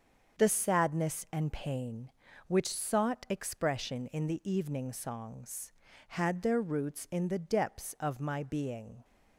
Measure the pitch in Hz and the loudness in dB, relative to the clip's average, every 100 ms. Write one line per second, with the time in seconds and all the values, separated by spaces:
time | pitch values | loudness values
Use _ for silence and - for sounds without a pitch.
0 | _ _ _ - 214 - - 180 165 156 | _ _ _ 4 6 6 4 6 6 4
1 | 160 - - 160 156 - 151 131 123 113 | 0 -2 -4 0 0 -2 -4 -4 -4 -6
2 | 127 _ - - - 185 - - - 214 | -10 _ -20 -20 0 2 2 -6 0 2
3 | 220 254 - 190 - - 160 131 - 123 | 2 0 -4 -6 -6 0 0 0 -4 -4
4 | 123 156 156 165 196 190 151 139 127 120 | -4 -2 0 -2 0 0 0 -2 -4 -6
5 | - 117 110 127 123 - - _ - - | -6 -6 -8 -12 -12 -12 -12 _ -20 -20
6 | - - 175 180 226 233 185 151 143 - | -8 0 0 2 2 2 2 0 -2 -6
7 | - 175 180 190 160 220 151 - - - | -4 0 0 -2 2 2 2 -4 -14 -4
8 | 151 127 147 143 143 151 139 117 110 117 | -4 -2 -2 -2 -2 -2 -2 -4 -10 -16
9 | - _ _ | -20 _ _